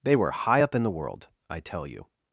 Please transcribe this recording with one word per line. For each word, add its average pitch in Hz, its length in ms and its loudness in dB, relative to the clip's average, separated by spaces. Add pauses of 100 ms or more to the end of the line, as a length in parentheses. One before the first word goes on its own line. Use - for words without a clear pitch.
they 143 120 6
were 92 160 2
high 127 320 2
up 143 140 2
in 120 80 2
the 110 80 0
world, 71 380 -8 (200)
I 80 120 -8
tell 76 260 -8
you. 52 200 -16 (260)